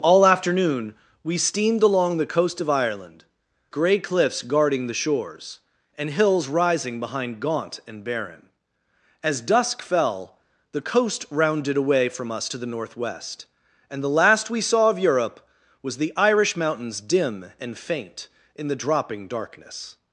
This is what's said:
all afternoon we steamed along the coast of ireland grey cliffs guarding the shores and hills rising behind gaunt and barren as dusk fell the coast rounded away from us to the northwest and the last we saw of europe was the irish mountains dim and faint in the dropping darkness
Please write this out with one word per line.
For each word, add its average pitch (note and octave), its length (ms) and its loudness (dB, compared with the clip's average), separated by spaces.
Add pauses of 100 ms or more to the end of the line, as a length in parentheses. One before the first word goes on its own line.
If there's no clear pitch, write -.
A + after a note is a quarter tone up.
all F#3 240 8
afternoon F3 680 2 (280)
we E3+ 140 -2
steamed G#3+ 460 2
along F3+ 340 4
the D#3 80 2
coast F3 340 0
of D3 100 -2
ireland G#2 540 -2 (480)
grey F3+ 280 2
cliffs F3 420 0
guarding C#3 460 0
the A#2 60 -6
shores A2 680 -4 (380)
and D3+ 120 -6
hills F3+ 400 2
rising C#3+ 500 0
behind A#2+ 400 -6
gaunt C#3 480 -4
and G#2+ 160 -14
barren G#2+ 440 -8 (760)
as C#3+ 160 -2
dusk G3 420 0
fell A2+ 580 -2 (340)
the D3 80 -4
coast A#3 480 -2
rounded D3 480 0
away C3+ 320 2
from A#2 240 -8
us G#2+ 160 -6
to - 100 -8
the A#2+ 80 -8
northwest A2+ 800 -8 (460)
and C#3 120 -6
the C#3+ 60 -2
last F#3+ 400 4
we A3+ 140 -4
saw A3+ 260 4
of G3+ 80 2
europe C3 420 2 (440)
was B2 160 -6
the D#3 180 -4
irish G#3 400 4
mountains A#2+ 420 -4
dim G#2+ 460 0 (140)
and A#2+ 180 -8
faint C3 520 -8 (260)
in D3 140 -8
the C3 120 -4
dropping A#2+ 460 -2
darkness - 720 -12 (160)